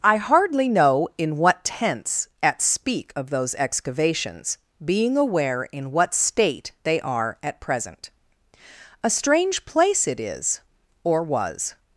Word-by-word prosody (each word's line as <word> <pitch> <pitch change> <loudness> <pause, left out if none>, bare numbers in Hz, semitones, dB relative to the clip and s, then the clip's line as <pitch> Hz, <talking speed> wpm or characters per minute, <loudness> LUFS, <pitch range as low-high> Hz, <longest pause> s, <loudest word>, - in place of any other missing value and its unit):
I 210 +1 +7
hardly 285 - +3
know 155 - +4
in 155 -2 -2
what 180 +2 +4
tense - - -1
at - - +2
speak 260 - +1
of 135 -1 -6
those 130 -3 -2
excavations, 140 +4 -2 0.3
being 225 - +1
aware 145 - +1
in 135 -1 -10
what 175 +5 +1
state 225 -3 +2
they 160 0 +1
are 115 -4 -3
at - - -7
present. - - -6 0.9
A 230 - +1
strange 315 - +2
place 360 +4 +3
it - - -4
is, - - -2 0.4
or 165 -1 +1
was. 150 - -3
170 Hz, 135 wpm, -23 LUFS, -, 0.9 s, I